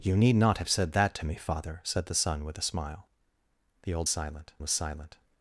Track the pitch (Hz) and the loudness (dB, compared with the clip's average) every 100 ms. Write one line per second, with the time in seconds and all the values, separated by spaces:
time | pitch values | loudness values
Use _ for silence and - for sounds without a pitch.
0 | 95 95 120 113 110 101 87 - 87 98 | 4 6 6 6 6 4 0 0 2 2
1 | 101 - 78 73 - 78 80 80 - 92 | 2 0 -6 -4 -4 -4 -4 -8 -4 -4
2 | 85 - - 76 76 - - 90 73 76 | -2 -2 0 -2 -6 -6 -4 -4 -6 -10
3 | - _ _ _ _ _ _ _ - 82 | -16 _ _ _ _ _ _ _ -4 -2
4 | 82 - 76 76 78 _ 76 - 78 78 | -2 -2 -6 -10 -16 _ -6 -4 -4 -8
5 | 78 - _ _ | -14 -20 _ _